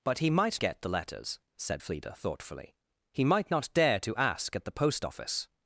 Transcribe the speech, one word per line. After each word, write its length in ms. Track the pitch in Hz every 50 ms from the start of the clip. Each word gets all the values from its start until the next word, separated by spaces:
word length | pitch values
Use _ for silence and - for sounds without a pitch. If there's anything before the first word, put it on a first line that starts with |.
| _
"But 160 | 131 127 -
he 100 | 160 160
might 300 | 156 180 208 226 - -
get 220 | - 92 - _
the 80 | - 92
letters," 500 | 90 87 - - - 52 - - - - _ _ _
said 260 | - - - - 73
Fleda 340 | - - 82 73 - - -
thoughtfully, 600 | - - 95 73 - - - 76 67 - - _ _ _ _ _ _ _ _
"he 120 | _ - 131
might 260 | 139 180 214 196 _
not 180 | 175 151 - - _
dare 240 | 170 160 143 110 95
to 160 | - 120 107
ask 400 | 117 135 120 82 - - - -
at 80 | 95 _
the 60 | -
post 340 | - - 147 151 135 - -
office." 440 | 69 - - - - - - - _ _ _ _